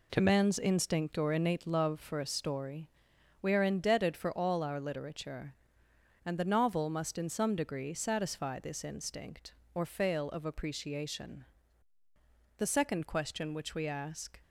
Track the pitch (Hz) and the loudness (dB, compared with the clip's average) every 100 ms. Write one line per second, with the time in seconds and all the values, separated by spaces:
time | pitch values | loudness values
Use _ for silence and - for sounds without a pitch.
0 | _ - 190 202 202 196 202 185 - 165 | _ 4 6 8 6 4 4 4 2 0
1 | 156 - 151 156 170 175 165 165 156 156 | 0 0 2 2 2 0 0 2 2 0
2 | - 156 139 - 160 139 135 147 160 _ | -4 -4 -2 -4 -2 -4 -4 -10 -12 _
3 | _ _ _ _ 196 202 196 190 208 226 | _ _ _ _ 2 4 4 4 4 6
4 | 185 - 170 - 180 180 147 143 143 135 | 4 0 -4 0 2 2 0 -2 -4 -6
5 | 143 156 143 131 139 - _ _ _ _ | -8 -10 -10 -10 -12 -16 _ _ _ _
6 | _ _ 175 175 180 214 247 175 156 160 | _ _ -4 -2 2 4 4 2 0 -2
7 | 160 - 165 - 220 196 151 139 135 165 | -4 -4 -4 0 2 2 -2 -4 -6 -4
8 | - 220 185 - 139 127 - 151 151 143 | -2 0 -2 -2 -4 -4 -6 -8 -8 -6
9 | - - - 156 - - _ 175 170 - | -8 -8 -12 -14 -18 -20 _ -4 -4 0
10 | 190 160 143 170 156 - 156 143 151 143 | 2 2 -2 -4 -6 -4 -4 -4 -6 -6
11 | 151 - 123 131 127 _ _ _ _ _ | -6 -8 -10 -14 -18 _ _ _ _ _
12 | _ _ _ _ _ _ 208 - - 180 | _ _ _ _ _ _ 2 2 2 0
13 | 160 165 147 - 156 156 - 160 156 143 | 0 -2 -2 -6 -4 -4 -6 -4 -4 -4
14 | 147 160 - - _ | -6 -8 -12 -16 _